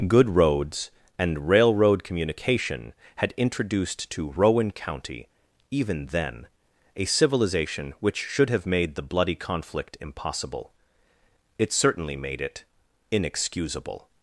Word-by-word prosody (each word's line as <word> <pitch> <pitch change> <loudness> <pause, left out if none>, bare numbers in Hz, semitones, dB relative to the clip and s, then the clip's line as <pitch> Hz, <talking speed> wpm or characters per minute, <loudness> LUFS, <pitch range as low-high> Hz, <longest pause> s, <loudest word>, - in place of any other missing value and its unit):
Good 115 -2 +6
roads 75 -4 +3 0.3
and 80 -5 -1
railroad 105 -2 +6
communication 85 - -2 0.2
had - - -1
introduced 105 -6 -2
to 75 -3 -6
Rowan 110 +4 +4
County - - -9 0.4
even 105 - -2
then 70 -8 -4 0.5
a 95 - -3
civilization 95 - +2
which 105 -1 0
should 140 -2 +2
have 115 -7 0
made 85 -5 0
the - - -5
bloody 90 +5 0
conflict - - -7
impossible; - - -7 0.9
it - - 0
certainly 75 -4 +2
made 70 -1 -7
it 70 - -7 0.5
inexcusable. 85 -4 -3
90 Hz, 115 wpm, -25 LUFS, 75-110 Hz, 0.9 s, Good